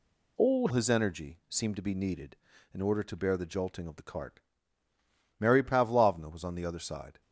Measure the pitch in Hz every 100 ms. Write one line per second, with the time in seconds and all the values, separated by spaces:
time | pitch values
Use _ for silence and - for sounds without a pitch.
0 | _ _ _ - 240 262 233 123 113 117
1 | 107 82 71 - _ - 113 101 95 95
2 | 95 78 69 - _ - _ 90 98 107
3 | 101 90 95 95 85 98 92 - 85 76
4 | - 80 65 _ _ _ _ _ _ _
5 | _ _ _ _ 110 131 123 127 113 120
6 | 107 82 78 82 90 87 87 85 - 73
7 | 62 - _